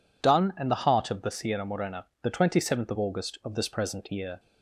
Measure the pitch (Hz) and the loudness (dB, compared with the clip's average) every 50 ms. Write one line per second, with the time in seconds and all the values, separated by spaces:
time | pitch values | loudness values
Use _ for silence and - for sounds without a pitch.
0 | _ _ _ _ - 135 143 165 190 196 - - 139 127 123 - - 143 131 110 | _ _ _ _ 4 4 6 6 4 2 0 -2 0 0 0 2 4 4 4 4
1 | - - 110 98 - 104 - - - 113 107 101 98 98 101 101 101 98 92 90 | 2 0 -6 -4 -4 -6 -6 -4 -4 -2 -2 -2 -2 -4 -4 -4 -4 -6 -6 -10
2 | - _ _ _ - 120 - - 180 175 - 170 - - 143 123 110 - 101 104 | -12 _ _ _ -4 -4 2 4 2 4 4 2 2 2 0 -2 0 -2 -2 -2
3 | 104 98 95 - - - - - - 117 107 113 104 - - - 104 92 - 98 | -2 -2 -2 -4 -6 -8 -12 -10 -10 -6 -4 -4 -4 -2 -2 -4 -4 -2 -4 -10
4 | - - 101 98 95 92 90 90 _ _ _ _ | -8 -8 -6 -6 -6 -6 -10 -12 _ _ _ _